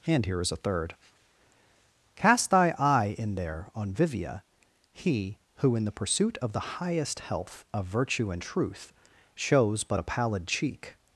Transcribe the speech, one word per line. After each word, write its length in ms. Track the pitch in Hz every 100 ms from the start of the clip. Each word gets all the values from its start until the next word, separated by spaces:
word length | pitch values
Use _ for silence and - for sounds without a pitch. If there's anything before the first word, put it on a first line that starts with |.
| -
And 180 | 156
here 160 | 98 90
is 100 | 87
a 40 |
third. 400 | - 104 90 82 - _ _ _ _ _ _ _ _ _ _ _
"Cast 340 | - 196 240 -
thy 240 | 190 175 -
eye 360 | 143 135 104 -
in 180 | 107
there 320 | 95 85 80 -
on 180 | - 104
Vivia; 500 | 95 165 110 78 - _ _ _ _ _
he, 460 | - 185 120 95 - _ -
who 180 | 139
in 100 | 117
the 60 | 107
pursuit 480 | - 104 - 214 -
of 140 | 117
the 240 | 101 - -
highest 380 | 175 170 - -
health 480 | - 85 90 - -
of 120 | 107
virtue 460 | 92 107 131 - 107
and 100 | 87
truth, 520 | - 190 113 - - _ _ _ _
shows 480 | - - 143 107 110
but 180 | - 98
a 40 |
pallid 440 | - - 117 101 85
cheek! 500 | - 87 - - - _